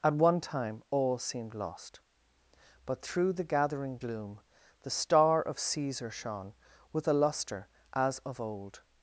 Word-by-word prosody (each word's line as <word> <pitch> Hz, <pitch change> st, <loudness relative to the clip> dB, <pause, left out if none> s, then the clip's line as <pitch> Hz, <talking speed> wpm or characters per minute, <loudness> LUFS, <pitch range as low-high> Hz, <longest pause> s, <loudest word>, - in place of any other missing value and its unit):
At 155 Hz, -1 st, +5 dB
one 170 Hz, +3 st, +6 dB
time 120 Hz, -7 st, -5 dB
all 130 Hz, -3 st, +2 dB
seemed 115 Hz, -3 st, -5 dB
lost. 105 Hz, -2 st, -9 dB, 0.9 s
But 130 Hz, -1 st, -4 dB
through 180 Hz, +1 st, +1 dB
the 185 Hz, 0 st, -3 dB
gathering 145 Hz, -5 st, 0 dB
gloom, 110 Hz, -4 st, -8 dB, 0.4 s
the -, -, -9 dB
star 160 Hz, 0 st, +6 dB
of -, -, -4 dB
Caesar 135 Hz, -6 st, -1 dB
shone 105 Hz, -3 st, -8 dB, 0.4 s
with 155 Hz, 0 st, -2 dB
a 150 Hz, -, +6 dB
lustre 145 Hz, -9 st, +1 dB, 0.3 s
as 130 Hz, 0 st, +2 dB
of 130 Hz, -2 st, -9 dB
old. 105 Hz, -3 st, -8 dB
130 Hz, 145 wpm, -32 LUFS, 110-150 Hz, 0.9 s, one